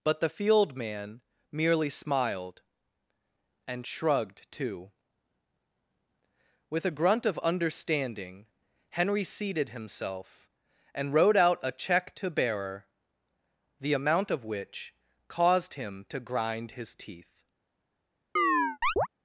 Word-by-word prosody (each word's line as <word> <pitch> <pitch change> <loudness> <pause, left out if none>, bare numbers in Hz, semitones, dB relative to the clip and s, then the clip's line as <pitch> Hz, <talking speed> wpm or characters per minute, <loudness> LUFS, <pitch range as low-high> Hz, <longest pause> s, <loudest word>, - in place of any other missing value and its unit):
But 155 0 +2
the 165 - +2
field 205 -5 +3
man 105 -1 -7 0.3
merely 155 0 +2
smiled 125 -11 -2 1.0
and 125 -1 -7
shrugged, - - -1
too, 90 +3 -5 1.8
with 165 +4 -3
a 185 - +2
grunt 180 +10 +2
of 205 -7 +1
understanding, 140 - -1 0.5
Henry 200 +4 +1
seated 185 - +1
himself 105 -5 -8 0.4
and 140 0 -4
wrote 205 +7 +7
out 175 -1 +6
a 130 - -1
check 180 +8 +1
to 185 - -3
bearer, 100 - -2 0.9
the 145 +2 0
amount 155 +8 +2
of 125 - -2
which 105 -2 -7 0.3
caused 175 +1 +3
him 100 -7 -9
to 135 - -5
grind 115 -2 -3
his 120 -4 -7
teeth. 85 -4 -15
140 Hz, 105 wpm, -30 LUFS, 110-170 Hz, 1.8 s, wrote